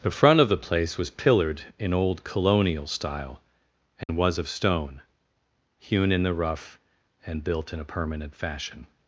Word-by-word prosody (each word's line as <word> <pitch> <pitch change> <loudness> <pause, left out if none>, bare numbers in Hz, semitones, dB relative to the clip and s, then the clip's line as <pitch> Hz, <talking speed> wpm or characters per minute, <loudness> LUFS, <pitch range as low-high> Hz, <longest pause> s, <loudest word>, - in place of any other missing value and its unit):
The - - 0
front 155 +3 +8
of 150 - +7
the - - +3
place 85 0 -2
was - - -4
pillared 80 -2 +3 0.2
in 90 - -3
old 95 -2 0
Colonial 95 -6 +2
style, 70 -1 -6 0.6
and 80 - -6
was 90 -1 +2
of - - -5
stone, 75 -9 -2 0.7
hewn 95 -2 +1
in 90 -1 +3
the 90 -1 +1
rough 80 -2 -5 0.4
and 80 -3 -7
built 80 -1 -4
in 85 - -8
a 75 - -9
permanent 75 -2 -7
fashion. - - -8
85 Hz, 165 wpm, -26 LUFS, 75-95 Hz, 0.7 s, front